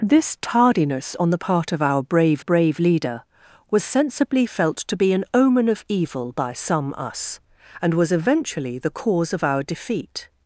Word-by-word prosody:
This 305 +9 +4
tardiness 180 - +2
on 175 -1 +2
the 175 - +2
part 175 -2 -1
of 170 - -2
our 140 -2 +2
brave 155 0 +2
brave 170 +1 +2
leader 160 -9 +1 0.5
was 210 -1 +3
sensibly 270 -1 +1
felt 165 -8 -1
to 210 - -4
be 190 -2 +2
an 190 0 -1
omen 250 -1 +5
of 220 -2 0
evil 150 -11 -3
by 125 -1 -4
some 145 +2 -2
us, - - -7 0.4
and 170 -1 +1
was 170 0 +2
eventually 165 - 0
the 155 +4 -4
cause 175 - -1
of 185 - -3
our 140 -2 +1
defeat. 230 - -7
170 Hz, 170 wpm, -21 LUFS, 150-220 Hz, 0.5 s, omen